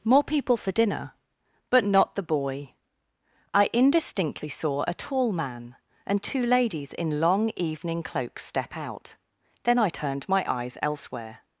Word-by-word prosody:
More 260 +6 +6
people 275 -5 +1
for 195 - -3
dinner; 225 +1 0 0.6
but 250 -3 +5
not 195 -1 +4
the 200 - -2
Boy. 140 -3 -3 0.8
I 205 0 +5
indistinctly 240 - +2
saw 145 -1 -1
a 175 - -1
tall 260 -1 -1
man 125 -8 -5 0.3
and 200 0 0
two 265 -2 -1
ladies 235 - +1
in 155 -3 -2
long 190 +7 +3
evening 165 0 -3
cloaks 130 -8 -4
step - - -3
out; - - -9 0.4
then 240 +1 +3
I 220 -5 +4
turned 140 -4 -4
my 195 0 +2
eyes 125 0 -3
elsewhere. 120 -7 -5
175 Hz, 150 wpm, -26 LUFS, 145-230 Hz, 0.8 s, More